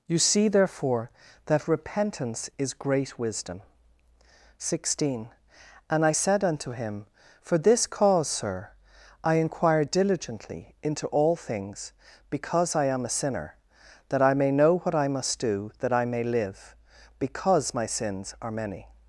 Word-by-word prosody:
You 170 Hz, 0 st, +1 dB
see 210 Hz, +7 st, +6 dB
therefore 140 Hz, -, +1 dB, 0.3 s
that 150 Hz, +1 st, +1 dB
repentance 160 Hz, -, -2 dB
is 135 Hz, -2 st, -2 dB
great 135 Hz, -1 st, -2 dB
wisdom. 100 Hz, -6 st, -5 dB, 1.0 s
Sixteen 125 Hz, -6 st, -2 dB, 0.6 s
And 155 Hz, 0 st, +3 dB
I 155 Hz, -, +5 dB
said 195 Hz, +6 st, +3 dB
unto 155 Hz, -8 st, -1 dB
him, 110 Hz, -4 st, -8 dB, 0.4 s
For 175 Hz, -, +1 dB
this 225 Hz, +8 st, +5 dB
cause, 190 Hz, -, +3 dB
sir, 100 Hz, -9 st, -4 dB, 0.5 s
I 160 Hz, 0 st, +3 dB
inquire 160 Hz, -1 st, +3 dB
diligently 140 Hz, -, -2 dB
into 150 Hz, 0 st, -3 dB
all 155 Hz, +3 st, +3 dB
things, 100 Hz, -10 st, -8 dB, 0.4 s
because 170 Hz, +4 st, -1 dB
I 150 Hz, -3 st, +3 dB
am 130 Hz, -2 st, -1 dB
a 115 Hz, -, -1 dB
sinner, -, -, -3 dB, 0.5 s
that 135 Hz, -1 st, 0 dB
I 135 Hz, 0 st, +7 dB
may 140 Hz, 0 st, +2 dB
know 150 Hz, +6 st, +5 dB
what 175 Hz, 0 st, -2 dB
I 145 Hz, -2 st, +2 dB
must 135 Hz, -2 st, -1 dB
do 105 Hz, +1 st, -2 dB
that 125 Hz, -1 st, -1 dB
I 120 Hz, 0 st, +3 dB
may 120 Hz, -1 st, -2 dB
live; 115 Hz, -, -4 dB, 0.4 s
because 140 Hz, +2 st, +1 dB
my 120 Hz, -3 st, -2 dB
sins 100 Hz, -4 st, -5 dB
are 115 Hz, -2 st, -7 dB
many. 110 Hz, -, -8 dB
140 Hz, 145 wpm, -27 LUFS, 115-165 Hz, 1.0 s, I